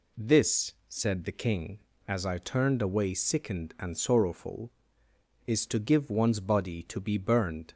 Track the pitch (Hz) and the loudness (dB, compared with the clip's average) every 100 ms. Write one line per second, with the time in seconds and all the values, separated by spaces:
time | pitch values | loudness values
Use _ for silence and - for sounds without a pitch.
0 | _ - 110 151 110 - - _ _ - | _ -10 6 6 6 -2 -4 _ _ -4
1 | 107 95 87 - 120 98 80 101 _ _ | -2 -2 -4 -4 -2 0 -4 -12 _ _
2 | - 98 95 90 - 131 135 127 101 101 | -6 -4 -2 -4 -2 0 2 2 0 2
3 | 101 92 - 151 - 92 80 - 90 82 | 0 -2 -2 -2 -2 -6 -6 -8 -6 -4
4 | - 120 92 80 90 - 113 _ _ _ | 2 4 2 -2 -10 -10 -12 _ _ _
5 | _ _ _ _ - 113 - 117 110 151 | _ _ _ _ -4 -2 0 -2 2 2
6 | 139 104 117 104 95 104 90 85 - 101 | 2 2 2 2 2 0 0 -8 -8 -6
7 | 95 104 95 117 92 80 80 | -2 -2 2 2 2 -4 -10